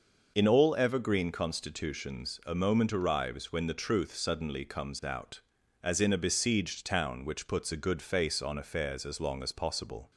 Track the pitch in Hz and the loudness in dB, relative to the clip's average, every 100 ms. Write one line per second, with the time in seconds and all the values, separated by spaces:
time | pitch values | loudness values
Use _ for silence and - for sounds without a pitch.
0 | _ _ _ 104 104 123 156 147 123 127 | _ _ _ 4 8 8 8 6 2 2
1 | 110 98 87 - 85 80 78 73 80 69 | 2 2 2 -2 -4 -4 -8 -6 -6 -4
2 | 69 64 64 - - 87 95 110 110 104 | -8 -8 -10 -10 -4 0 4 4 4 2
3 | 90 76 65 62 - 85 82 80 - 110 | 2 2 0 -6 -6 -2 -2 -4 0 0
4 | 76 - - 82 78 69 71 80 69 69 | 0 -4 -4 -2 -2 -6 -6 -8 -8 -6
5 | 73 64 - - _ _ _ _ 87 90 | -6 -6 -8 -18 _ _ _ _ -2 2
6 | 104 95 90 - 123 110 87 - - 92 | 4 4 2 2 2 2 0 -6 -2 0
7 | 73 62 69 - - 90 - 78 92 82 | 0 -4 -6 -6 -4 -4 -2 -4 -2 -2
8 | - 92 80 - 67 73 - 85 71 67 | 0 0 0 -2 -4 -6 -6 -4 -4 -4
9 | 71 73 76 67 64 - 80 - 55 55 | -8 -4 -4 -4 -8 -4 -4 -4 -8 -12
10 | 58 | -14